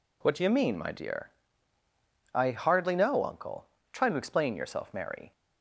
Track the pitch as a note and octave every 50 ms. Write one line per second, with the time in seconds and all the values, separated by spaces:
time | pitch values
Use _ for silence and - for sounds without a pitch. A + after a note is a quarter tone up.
0 | _ _ _ _ - D3 C#3+ - F3 F#3+ A#3 C#4+ B3 C#3+ G2+ E2 D#2+ E2+ - -
1 | - G1+ G1+ - - - _ _ _ _ _ _ _ _ _ _ _ _ _ _
2 | _ _ _ _ _ _ - B2 B2+ C3 A#2+ A#2 - D#3+ F3 F#3 E3+ F#3 F3+ F3
3 | G3 C4+ C#4+ B2 - - - - - - - - - _ _ _ _ _ - -
4 | - A#3+ E3+ C3 - - - E3 D3+ B2+ G#2+ D#2 C2 - - - - - - G2
5 | E2+ - G1+ G1+ - - _ _ _ _ _ _